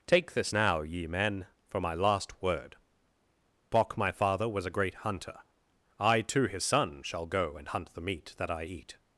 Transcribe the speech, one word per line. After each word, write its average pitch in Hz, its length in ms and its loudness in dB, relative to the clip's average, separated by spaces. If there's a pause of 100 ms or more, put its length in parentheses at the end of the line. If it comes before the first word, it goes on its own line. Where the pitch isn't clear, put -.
Take 175 260 4
this 104 220 -2
now, 101 280 4
ye 82 260 -4
men, 95 400 -2 (200)
for 98 140 -2
my 85 140 -2
last 98 460 0
word. 82 360 -2 (920)
Bok, 110 260 4
my 98 140 2
father, 98 380 2
was 98 160 -2
a 92 60 -2
great 95 240 0
hunter. - 440 -6 (600)
I, 113 220 4
too, 131 260 0
his 90 180 -4
son, 90 380 0
shall 85 240 -6
go 82 300 -2
and 73 120 -12
hunt 90 240 -6
the 87 80 -12
meat 87 360 -8
that 87 140 -4
I 82 140 -4
eat. - 340 -12 (180)